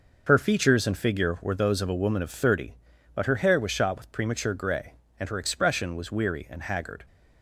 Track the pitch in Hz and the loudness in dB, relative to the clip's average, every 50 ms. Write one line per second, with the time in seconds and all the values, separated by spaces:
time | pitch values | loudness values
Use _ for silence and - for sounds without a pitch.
0 | _ _ _ _ _ - 143 127 - - 214 190 - 135 127 120 - 107 95 - | _ _ _ _ _ 4 4 6 6 2 0 4 6 6 6 6 4 0 -2 0
1 | - 117 101 95 92 85 85 - - 101 95 92 107 104 104 92 98 90 92 90 | 0 -2 2 2 0 0 0 -2 -4 -6 -2 0 2 2 2 0 -2 -2 -2 0
2 | 95 104 107 95 87 78 - - - 127 104 - 65 58 - - _ _ _ _ | 0 0 0 -2 -4 -6 -4 0 2 2 4 2 0 -12 -14 -20 _ _ _ _
3 | _ - - - 98 131 135 104 - 190 185 147 110 95 - - 113 95 95 - | _ -10 -6 -4 -2 -2 -2 2 4 2 4 4 2 -4 -2 0 0 -2 -2 -6
4 | - - - - 110 110 117 - - 113 101 92 95 95 87 69 - - - - | -12 -12 -6 -4 -4 -4 -4 -2 -4 -4 -4 -2 -2 -2 -2 -2 -4 -10 -20 -20
5 | _ _ _ _ 98 - 110 95 - - - - 185 170 - - 101 87 85 85 | _ _ _ _ -8 -6 -6 -6 -6 -6 -2 0 0 0 0 0 -4 -4 -6 -8
6 | 87 - 101 107 110 98 85 71 - - 73 85 82 - 101 87 82 - - - | -8 -6 -2 0 0 0 -2 -2 -8 -12 -14 -12 -6 -4 -4 -4 -4 -8 -14 -16
7 | - - - _ _ _ _ _ | -18 -20 -20 _ _ _ _ _